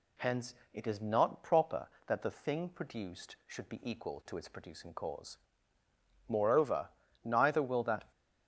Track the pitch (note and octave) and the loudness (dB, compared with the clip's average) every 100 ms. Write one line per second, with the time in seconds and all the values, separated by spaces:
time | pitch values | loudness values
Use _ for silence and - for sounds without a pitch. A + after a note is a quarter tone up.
0 | _ - B2+ B2 A#2+ - _ G#2+ A2+ G#2 | _ -4 -2 -2 -6 -16 _ -6 -4 -4
1 | G#2+ A2+ F3 - - D#3+ - - - - | 2 4 4 2 4 4 4 -4 -6 -18
2 | - G#2+ G#2+ - - D3+ F3 F3+ D3 A#2 | -4 -2 -2 -4 -4 -2 -4 -8 -8 -6
3 | F#2+ F2 - - _ - F#2+ G#2+ A#2+ A2 | -8 -10 -16 -18 _ -12 -10 -8 -8 -6
4 | - C#2+ - F2+ - - - D#2+ E2+ - | -8 -8 -8 -8 -8 -14 -14 -14 -14 -6
5 | E2 C#2+ - - _ _ _ _ _ _ | -6 -6 -12 -20 _ _ _ _ _ _
6 | _ _ - A2 G#2 C3+ C3+ D#2+ - _ | _ _ -4 2 6 6 4 0 -4 _
7 | _ _ A#2 A#2 C#3 D3+ C3 B2+ A#2 G#2+ | _ _ 0 4 4 4 0 0 0 -4
8 | - _ _ _ | -6 _ _ _